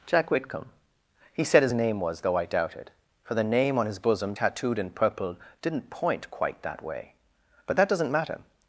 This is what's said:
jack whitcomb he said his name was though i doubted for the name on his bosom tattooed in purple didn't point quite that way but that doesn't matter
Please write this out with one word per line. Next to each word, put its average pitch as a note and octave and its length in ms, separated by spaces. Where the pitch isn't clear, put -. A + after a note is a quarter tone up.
jack E3 260
whitcomb C3 360
he D#3+ 100
said D3+ 200
his B2 100
name A#2 280
was E2+ 200
though F2+ 160
i F2 100
doubted - 440
for - 120
the A2 100
name B2+ 340
on A2 80
his G2+ 140
bosom G#2 340
tattooed A2 480
in F#2 120
purple F#2+ 460
didn't D#3+ 280
point - 400
quite - 340
that D#2 200
way D2 320
but - 100
that G3 120
doesn't E3 220
matter D3+ 300